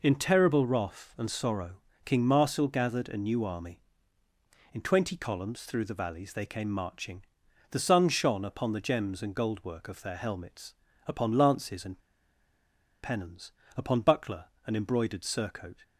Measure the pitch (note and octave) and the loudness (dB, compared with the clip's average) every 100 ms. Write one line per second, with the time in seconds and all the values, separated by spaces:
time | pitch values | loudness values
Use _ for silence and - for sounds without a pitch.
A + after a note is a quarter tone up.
0 | D3+ C3+ - F#3+ F#3 D3 B2 B2+ G2 - | 4 2 4 6 6 4 4 2 0 -6
1 | - - A2 - B2 G#2 F2 F#2 _ _ | -18 -6 -6 -2 -2 -2 -6 -12 _ _
2 | - B2+ A#2+ C#3+ D3 - C#3+ C#3 B2 B2 | 0 2 4 4 4 2 0 0 0 -2
3 | B2 G#2+ G2+ A#2 G#2 F2 E2+ E2+ _ _ | -4 -4 0 0 0 -4 -10 -16 _ _
4 | _ _ _ _ _ _ _ A2+ - F#3+ | _ _ _ _ _ _ _ -10 2 2
5 | F3+ F3 - F#2+ G2 A#2+ - A#2+ G#2+ G2+ | 2 -4 -4 -4 -4 -8 -6 -4 -4 -4
6 | F2 E2 F#2 - G#2 A2 G#2+ G2 F2+ - | -6 -6 -10 -8 -6 -6 -4 -4 -6 -8
7 | - F#2 - _ _ _ _ - - F3+ | -12 -12 -18 _ _ _ _ -4 4 6
8 | F3+ - D3 G2+ G2+ - A#2 G#2+ - A#2+ | 6 4 2 0 -4 -4 -4 -2 -2 -2
9 | G2+ F#2+ G#2+ G2 A2+ G#2 F#2+ E2 - F#2 | -2 -4 -6 -2 -2 -2 -8 -12 -12 -12
10 | G2+ F2+ A#2+ F#2+ E2+ - - _ _ _ | -10 -6 -6 -6 -8 -16 -18 _ _ _
11 | - - A2+ A#2+ C#3+ C#3 - F#2 F#2 F#2 | -10 -2 2 6 6 4 -4 -10 -10 -14
12 | _ _ _ _ _ _ _ _ _ _ | _ _ _ _ _ _ _ _ _ _
13 | - A#2 F2 F2 - _ _ - - B2 | -6 -4 -6 -12 -20 _ _ -10 0 4
14 | A2+ D3+ - F2+ - _ - A2 G#2 A#2+ | 6 4 0 -10 -12 _ -4 -4 0 0
15 | A2+ F#2+ - - G#2 - E2 - _ | 0 -4 -6 -4 -4 -8 -16 -18 _